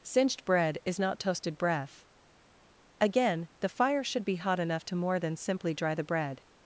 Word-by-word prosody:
Singed 255 0 +2
bread 170 -4 +3
is 185 0 -2
not 190 -1 0
toasted 175 -4 -2
breath. 160 -5 -2 0.9
Again, 210 -6 +3
the 195 - 0
fire 270 +7 +2
should 250 -3 -2
be 195 - 0
hot 185 0 0
enough 165 -1 -1
to 185 - -5
more 180 +1 +1
than 165 -2 -2
simply 185 0 -2
dry 155 0 -1
the 160 - -2
bread. 150 -5 -2
180 Hz, 180 wpm, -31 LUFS, 165-195 Hz, 0.9 s, bread